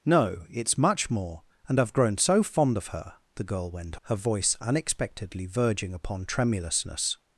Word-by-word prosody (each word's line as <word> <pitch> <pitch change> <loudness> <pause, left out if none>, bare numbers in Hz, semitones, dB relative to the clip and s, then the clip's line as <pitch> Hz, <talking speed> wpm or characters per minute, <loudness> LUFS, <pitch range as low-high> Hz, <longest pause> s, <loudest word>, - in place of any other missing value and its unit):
"No, 155 - +3
it's 115 +2 +1
much 170 +6 +3
more. 90 -8 -5 0.2
And 130 - +2
I've 120 -5 +2
grown 115 -7 +3
so 190 - +6
fond 150 - +2
of 100 -6 -5
her!" - - -11 0.2
the - - -6
girl 90 -2 -5
went 85 -2 -12
her 115 - -3
voice 100 -2 +2
unexpectedly 115 - -3
verging 100 -2 -1
upon 95 +2 -8
tremulousness. 105 -7 0
110 Hz, 165 wpm, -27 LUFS, 90-130 Hz, 0.2 s, so